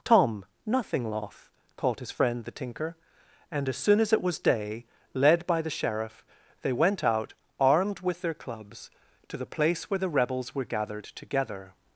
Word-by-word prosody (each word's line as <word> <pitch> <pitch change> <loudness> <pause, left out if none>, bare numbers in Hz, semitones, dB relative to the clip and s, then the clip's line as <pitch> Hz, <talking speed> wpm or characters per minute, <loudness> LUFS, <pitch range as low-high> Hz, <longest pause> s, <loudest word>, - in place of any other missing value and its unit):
Tom, 125 - +5 0.2
nothing 215 - 0
loth, 105 -1 -7 0.3
called - - 0
his - - -7
friend 120 -2 0
the - - -7
tinker, 150 +5 -6 0.6
and 145 -4 -1
as 130 - -2
soon 205 0 +5
as 220 -1 +3
it 220 - +5
was 180 -3 -1
day, 110 +1 0 0.3
led 150 +6 +6
by 170 -2 +2
the 160 - -4
sheriff, 110 -6 -3 0.4
they 130 - 0
went 185 +10 +3
out 110 -1 +1 0.3
armed 165 +10 +4
with 180 -1 -2
their 170 -2 -1
clubs 110 -8 -11 0.4
to - - -7
the - - -5
place 160 +2 0
where 195 - 0
the 190 -1 0
rebels 130 -4 0
were 135 -2 -1
gathered 105 -1 -4
together. 105 -9 -4
135 Hz, 175 wpm, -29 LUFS, 110-175 Hz, 0.6 s, led